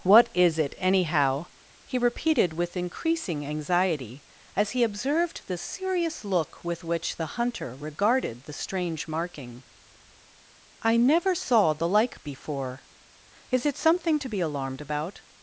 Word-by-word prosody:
"What 215 +6 +8
is 175 -3 +4
it, 155 -3 0
anyhow?" 160 -6 +2 0.4
he 255 - -2
repeated 245 - +2
with 175 +2 -3
increasing 180 - -2
anxiety, 150 - -1 0.3
as 205 +1 +1
he 250 -1 +2
observed 280 +11 0
the 180 - -3
serious 345 - -3
look 180 -6 -1
with 170 0 -4
which 170 0 -2
the 165 - -3
hunter 235 - -3
regarded 150 - 0
the 150 - -9
strange 170 -1 -3
marking. 145 -7 -6 1.2
"I 225 0 +3
never 325 +10 +4
saw 220 - +4
the 165 +3 -1
like 215 +5 +2
before. 135 -2 -6 0.7
Is 255 +1 +1
it 290 -2 +1
something 325 -1 +3
to 270 -3 -6
be 210 -4 -3
alarmed 140 -5 -3
about?" 150 +5 -5
180 Hz, 140 wpm, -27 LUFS, 150-240 Hz, 1.2 s, What